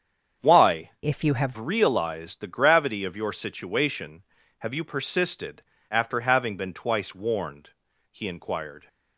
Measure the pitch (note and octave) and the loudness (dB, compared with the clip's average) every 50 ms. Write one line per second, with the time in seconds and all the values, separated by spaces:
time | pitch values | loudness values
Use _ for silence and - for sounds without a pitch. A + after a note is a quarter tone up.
0 | _ _ _ _ _ _ _ _ - C#3 E3+ E3 A#2+ G2 E2+ D#2+ D#2 - _ _ | _ _ _ _ _ _ _ _ 6 8 8 10 8 8 4 0 -6 -16 _ _
1 | - D3 C#3+ - - D3+ C3+ A#2 C#3+ C3 B2+ A2 A2 C#3+ G3+ A#3 G#3+ D#3 A#2+ F#2+ | -4 -4 -2 0 0 0 2 2 -2 -4 -4 -8 -6 -4 0 2 2 2 2 0
2 | E2 D#2+ D#2+ D#2+ D#2+ D#2+ - _ - F#2 - - B2+ D3+ E3 E3 D3 C3 A2 G2+ | -2 -2 -6 -8 -10 -12 -10 _ -12 -10 -2 2 4 6 6 6 4 0 -4 -4
3 | F#2+ F#2 F2 G#2 A2 G#2 G2+ - - G#2+ - - - - G2 B2 D3 C#3+ - - | -6 -6 -6 -4 -6 -6 -4 -6 -8 -8 -8 -8 -10 -4 -2 -2 -2 -2 -4 -8
4 | F2+ D2+ D#2 F2+ _ _ _ _ _ _ _ _ - A2+ B2+ D#3 D#3+ - - C#3 | -10 -12 -14 -20 _ _ _ _ _ _ _ _ -10 -8 -6 -8 -8 -6 -6 -6
5 | - - - F3 F3+ E3+ - - F2 D2 D2 - _ _ _ _ _ _ G#2+ A2+ | -6 -2 0 0 0 0 -4 -10 -10 -12 -12 -16 _ _ _ _ _ _ 0 0
6 | A2+ - - A#2+ A#2 B2+ B2+ C3 B2 A#2 G2+ F2+ G2 F#2 F2 - - A#2+ A2+ G#2+ | 0 0 -4 -2 2 2 2 2 2 -2 -4 -4 -6 -6 -8 -8 -2 -2 -2 -2
7 | F#2+ - - F2+ G2+ A#2 A2+ G2+ F2 D2+ C#2+ D2 C#2+ - _ _ _ _ _ _ | -2 -6 -12 -6 -4 -2 -2 -2 -2 -6 -8 -14 _ -20 _ _ _ _ _ _
8 | _ _ _ - A2+ G2 F2 E2 - - F#2 E2 D#2 D2+ C#2+ D2 - _ _ _ | _ _ _ -10 -8 -8 -8 -8 -6 -6 -6 -6 -6 -10 -14 -18 -20 _ _ _
9 | _ _ _ | _ _ _